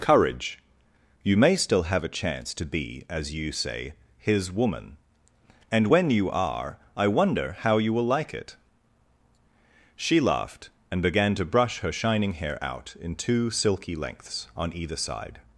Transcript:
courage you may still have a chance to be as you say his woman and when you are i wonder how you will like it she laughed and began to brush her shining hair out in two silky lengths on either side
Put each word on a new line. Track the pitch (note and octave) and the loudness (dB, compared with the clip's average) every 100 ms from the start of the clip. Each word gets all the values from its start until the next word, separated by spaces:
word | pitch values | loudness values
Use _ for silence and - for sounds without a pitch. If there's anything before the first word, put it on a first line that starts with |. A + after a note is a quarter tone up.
courage | - C#3+ D2 B1+ - - _ _ _ _ _ _ | 6 6 6 0 -10 -10 _ _ _ _ _ _
you | G2+ G2+ | 2 6
may | D3 | 6
still | G3 - G2+ | 4 2 2
have | E2+ F#2 | 2 -2
a | D#2+ | -2
chance | - F2+ C2+ - | -4 -4 -6 -10
to | - | -8
be | D#2+ E2 A#1+ B1+ - | -4 -4 -6 -10 -8
as | D#2+ D2 | -8 -6
you | D#2 D#2 | -6 -6
say | - - A#1 B1+ - _ _ | -4 -6 -6 -10 -14 _ _
his | - G#2 F2+ | 0 0 0
woman | F#2 A#2+ B1+ G1+ - _ _ _ _ _ _ _ | -2 -2 -2 -12 -20 _ _ _ _ _ _ _
and | A2+ | 2
when | G#2+ E3 F3 | 6 4 4
you | A2 F#2 | 2 2
are | F2 F2 A#1 C2+ - _ | 0 -2 -4 -8 -12 _
i | - G#2 | 0 2
wonder | A2 G3 G2 C2+ F#2 | 4 2 0 -2 -2
how | A2+ A2 | 2 2
you | A2 | 2
will | A2+ A#2+ | 0 0
like | C#3 D3+ | -2 -4
it | - - - _ _ _ _ _ _ _ _ _ _ _ _ _ - | -10 -14 -20 _ _ _ _ _ _ _ _ _ _ _ _ _ -10
she | - D#3+ | 2 4
laughed | A#2 C2 G1+ - - _ _ | 4 0 -2 -12 -20 _ _
and | F#2 | 0
began | F2+ F#2+ G2+ | 2 4 2
to | G2 | 0
brush | E2 A#2+ A#2+ - | 2 2 2 -2
her | E2 | -6
shining | - A2+ A2 G2+ | -2 0 0 -2
hair | E2 D#2 - | -4 -6 -6
out | C2 C2 - - | -8 -8 -14 -12
in | E2+ | -8
two | E2+ - A#2+ A#2 | -6 0 0 0
silky | - G#2+ F#2 - | 0 0 0 -4
lengths | E2 C2 - - - - | -6 -6 -10 -12 -12 -12
on | - E2+ | -6 -4
either | E2+ D#2+ | -4 -6
side | D#2 - A1+ - - - | -6 -6 -6 -10 -16 -20